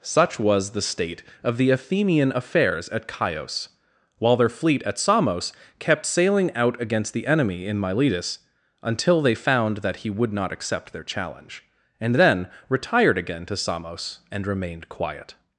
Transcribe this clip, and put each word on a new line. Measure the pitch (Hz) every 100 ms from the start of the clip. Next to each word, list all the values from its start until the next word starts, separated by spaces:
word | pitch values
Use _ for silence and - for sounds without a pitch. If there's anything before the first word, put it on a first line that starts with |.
Such | - 147 175 -
was | 104 101 98
the | 104
state | - - 85 85 - -
of | - 120
the | 131
Athenian | 131 - 190 202 160 135
affairs | 127 - 170 110 82 87
at | 113 -
Chios; | - 101 78 67 - - _ _ _ _ _
while | 113
their | 123 117
fleet | - 160 135
at | 104 -
Samos | - 220 135 90 - - - _
kept | - 151 -
sailing | - 185 202 185
out | 120 120 -
against | 113 110 101
the | 117 113
enemy | 156 113 87 95
in | 104
Miletus, | 92 98 143 90 - - _ _ _ _
until | 113 113 - 170
they | 139 110
found | - 127 110 104
that | 101 87
he | 110
would | 101 117
not | 101 92
accept | - - 92 -
their | 85
challenge, | - - 87 69 73 - _ _ _ _
and | 117 127
then | 180 95 90 - _
retired | 131 - 240 196 92
again | 85 85 85
to | 101
Samos | - 85 82 87 - - _
and | 104 98
remained | 98 90 82 80
quiet. | - 82 76 - - _